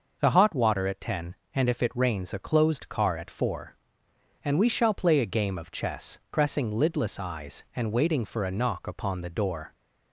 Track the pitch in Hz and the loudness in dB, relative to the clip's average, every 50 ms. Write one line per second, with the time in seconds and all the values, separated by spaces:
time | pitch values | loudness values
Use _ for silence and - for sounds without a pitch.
0 | _ _ _ _ - 127 120 180 208 214 - 135 117 110 107 - 95 95 98 _ | _ _ _ _ 2 4 6 6 4 4 4 2 2 4 4 2 0 -2 -2 _
1 | - - 101 87 85 90 92 _ _ _ _ 135 131 120 120 - 123 117 - 120 | -4 -4 -2 -2 -4 -8 -10 _ _ _ _ 0 2 2 2 0 0 -2 2 0
2 | 127 127 110 95 90 - - 120 - - 156 156 156 160 156 - - _ - - | 0 2 0 -2 -4 -4 -6 -8 -4 2 4 4 4 4 2 -2 -6 _ -2 0
3 | 107 95 85 80 80 - - - 139 110 87 73 71 - - _ _ _ _ _ | 0 2 0 -2 -6 -10 -4 -2 -2 -2 -2 -4 -8 -14 -18 _ _ _ _ _
4 | _ _ _ _ _ _ _ _ _ 147 143 160 214 240 - - 233 226 202 - | _ _ _ _ _ _ _ _ _ 0 2 2 2 2 2 2 2 0 0 2
5 | - 175 160 143 120 95 - 113 104 98 95 85 80 - - - - 90 76 - | 2 4 4 4 2 2 0 0 0 0 -2 -4 -8 -8 -8 -4 -4 -4 -4 -6
6 | - - - - _ _ - 156 147 143 - 156 127 107 107 110 143 170 165 156 | -8 -10 -10 -12 _ _ 0 0 0 0 0 -2 -2 -2 0 0 0 0 0 -2
7 | 117 101 - - 95 90 82 78 76 71 - - - _ _ 127 117 110 104 120 | -2 -2 -4 -6 -6 -6 -6 -8 -8 -10 -10 -12 -12 _ _ -4 -4 0 0 0
8 | 147 170 165 131 107 - - 113 98 92 92 101 123 120 92 - - 101 90 - | 2 2 0 -2 -2 -2 -2 -2 -2 -2 -2 -2 -2 -2 -2 -4 -8 -10 -8 -4
9 | - 101 92 90 85 87 85 113 104 95 85 78 76 - _ _ _ _ _ _ | -4 -2 -2 -2 -4 -4 -2 -2 -2 0 -2 -4 -8 -12 _ _ _ _ _ _
10 | _ _ | _ _